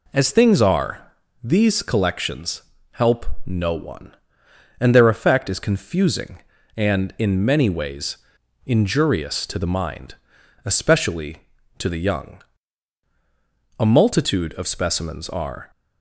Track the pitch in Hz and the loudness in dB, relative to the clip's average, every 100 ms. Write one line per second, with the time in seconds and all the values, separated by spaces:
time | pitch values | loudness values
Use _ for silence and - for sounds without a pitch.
0 | _ 139 143 - 240 175 101 82 67 - | _ 0 2 4 6 6 4 2 -2 -10
1 | - _ _ _ 117 180 226 - - 110 | -20 _ _ _ 0 2 2 0 -2 0
2 | 90 - - 65 85 - _ _ _ - | 0 -2 -8 -8 -10 -10 _ _ _ 0
3 | 120 120 - - - 92 85 82 76 - | 0 2 0 0 0 -2 -2 -4 -8 -16
4 | - _ _ _ _ _ _ _ 123 123 | -18 _ _ _ _ _ _ _ 4 6
5 | 117 104 175 131 - 92 - 98 - 175 | 6 4 2 0 -2 -6 -4 -4 -4 0
6 | 190 - - 87 _ _ _ - 104 95 | 0 0 -8 -16 _ _ _ -4 0 0
7 | 95 - 107 95 107 151 117 82 71 71 | -2 -2 0 2 2 2 2 0 -6 -8
8 | - - _ _ _ _ - 113 98 120 | -10 -10 _ _ _ _ -2 0 2 2
9 | 160 95 71 - - - 87 92 85 - | 2 0 -2 -8 -6 -6 -4 -2 -4 -8
10 | 65 - _ _ _ _ - - - 160 | -18 -20 _ _ _ _ -4 -2 2 2
11 | - 82 73 - _ _ _ _ 92 85 | 0 -6 -10 -14 _ _ _ _ -4 -2
12 | 95 78 - - _ _ _ _ _ _ | -2 -2 -8 -20 _ _ _ _ _ _
13 | _ _ _ _ _ _ _ - 110 123 | _ _ _ _ _ _ _ -2 4 6
14 | 233 - - 95 82 - 87 - 87 - | 4 2 0 -2 -4 -6 -8 -4 -4 -4
15 | 82 76 80 90 73 57 - _ _ _ | -6 -10 -10 -8 -8 -10 -18 _ _ _